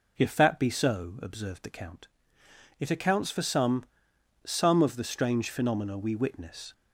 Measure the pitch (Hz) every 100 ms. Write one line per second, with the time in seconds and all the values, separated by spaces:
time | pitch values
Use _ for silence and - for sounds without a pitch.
0 | _ - 131 - 151 - 127 - 139 101
1 | 87 101 95 104 101 90 - - 87 87
2 | - _ _ _ - - - _ 139 165
3 | 185 196 196 - - 151 123 127 - _
4 | _ _ _ _ - - 170 170 147 120
5 | 117 - 123 120 110 - 123 110 101 98
6 | 110 107 127 - 85 - - _ _